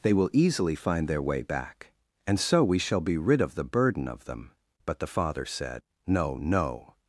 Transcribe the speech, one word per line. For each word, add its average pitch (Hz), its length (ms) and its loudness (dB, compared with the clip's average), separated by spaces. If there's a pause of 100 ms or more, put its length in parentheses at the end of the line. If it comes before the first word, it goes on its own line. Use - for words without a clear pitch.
They 107 120 4
will 95 200 4
easily 127 420 2
find 82 320 0
their 76 140 0
way 69 200 -2
back, 65 500 -8 (340)
and 101 140 2
so 170 240 4
we 92 160 2
shall 92 220 0
be 82 160 -2
rid 117 240 2
of 76 140 -2
the 76 80 -4
burden 90 440 0
of 58 180 -12
them." 60 260 -12 (340)
But 82 140 -6
the 76 80 -4
father 73 400 -4
said: 62 360 -10 (240)
"No, 82 300 2
no! 73 580 -2 (160)